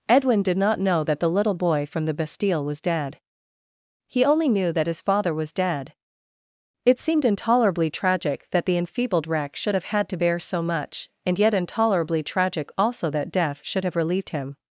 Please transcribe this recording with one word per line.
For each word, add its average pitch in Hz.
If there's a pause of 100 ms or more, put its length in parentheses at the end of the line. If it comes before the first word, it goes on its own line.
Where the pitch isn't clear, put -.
Edwin 240
did 180
not 202
know 180
that 151
the 170
little 202
boy 165
from 156
the 156
Bastille 156
was 147
dead. 151 (880)
He 247
only 311
knew 190
that 160
his 165
father 196
was 156
dead. 160 (920)
It 247
seemed 311
intolerably 202
tragic 185
that 175
the 175
enfeebled 175
wreck 156
should 208
have 185
had 208
to 175
bear 170
so 170
much, 170 (160)
and 180
yet 214
intolerably 175
tragic 175
also 202
that 147
death 156
should -
have 180
relieved 175
him. 139 (220)